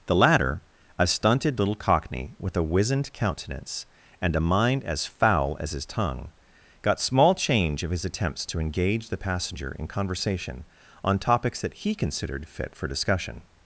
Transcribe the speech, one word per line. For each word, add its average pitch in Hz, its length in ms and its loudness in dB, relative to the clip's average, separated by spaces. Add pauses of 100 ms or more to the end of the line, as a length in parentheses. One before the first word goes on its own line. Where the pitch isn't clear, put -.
The 90 100 2
latter, 90 460 4 (360)
a 90 100 4
stunted 123 520 2
little 101 160 2
Cockney 76 640 -2
with - 180 -4
a 87 60 2
wizened 107 500 0
countenance - 720 -6 (360)
and 87 140 2
a 80 40 4
mind 104 440 4
as 82 220 -4
foul 76 540 2
as 82 120 -4
his 71 140 -6
tongue, 69 440 -4 (520)
got 104 180 2
small 147 360 4
change 85 480 2
of 80 80 -2
his 87 140 -2
attempts 87 420 -4
to 90 120 -4
engage 90 500 0
the 92 80 -4
passenger 90 600 -6
in 78 100 -6
conversation 92 800 -4 (380)
on 98 160 2
topics 120 420 0
that 87 140 -4
he 208 200 -4
considered 73 520 -4
fit - 280 -8
for - 120 -6
discussion. - 540 -2 (240)